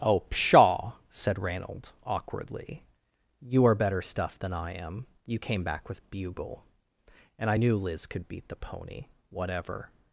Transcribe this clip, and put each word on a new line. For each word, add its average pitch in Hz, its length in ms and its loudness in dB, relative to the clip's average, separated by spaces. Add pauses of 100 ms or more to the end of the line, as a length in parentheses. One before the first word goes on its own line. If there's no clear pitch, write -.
"Oh, 107 200 4
pshaw!" - 720 6 (180)
said - 260 -2
Ranald, 95 540 -8 (140)
awkwardly. - 840 -8 (520)
"You 123 260 4
are 110 100 8
better 98 260 0
stuff - 380 -6
than 92 120 -6
I 85 200 -4
am. 90 340 -10 (220)
You 117 100 -4
came 101 260 -2
back 78 240 -4
with - 220 -12
Bugle. - 560 -8 (720)
And 110 140 0
I 107 60 4
knew 113 220 4
Liz 90 300 -4
could 92 220 -8
beat 90 180 -12
the - 80 -10
pony - 540 -12 (200)
whatever." 92 600 -6 (220)